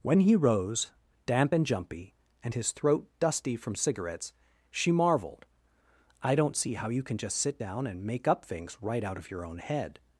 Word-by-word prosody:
When 165 Hz, +9 st, +6 dB
he 210 Hz, +4 st, +8 dB
rose, 110 Hz, -, +3 dB, 0.3 s
damp 135 Hz, +5 st, +4 dB
and 160 Hz, -2 st, +4 dB
jumpy, 90 Hz, -6 st, -4 dB, 0.3 s
and 120 Hz, -1 st, -5 dB
his 115 Hz, -3 st, 0 dB
throat 150 Hz, +1 st, +2 dB
dusty 150 Hz, -6 st, +1 dB
from 115 Hz, -2 st, -7 dB
cigarettes, -, -, -2 dB, 0.4 s
she 170 Hz, -, +2 dB
marveled, 170 Hz, -5 st, +2 dB, 0.8 s
"I 135 Hz, 0 st, +3 dB
don't 150 Hz, -1 st, +3 dB
see -, -, +1 dB
how 110 Hz, -, -5 dB
you 130 Hz, +3 st, -1 dB
can 125 Hz, -5 st, -5 dB
just 105 Hz, -2 st, -3 dB
sit 145 Hz, -, 0 dB
down 130 Hz, +2 st, -5 dB
and 95 Hz, -2 st, -9 dB
make 120 Hz, +4 st, -5 dB
up -, -, +4 dB
things 85 Hz, +2 st, -10 dB
right 115 Hz, +2 st, -2 dB
out 95 Hz, -1 st, -5 dB
of 90 Hz, 0 st, -14 dB
your 90 Hz, -2 st, -7 dB
own 85 Hz, +1 st, -11 dB
head!" 150 Hz, +4 st, -5 dB
120 Hz, 195 wpm, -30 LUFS, 100-145 Hz, 0.8 s, he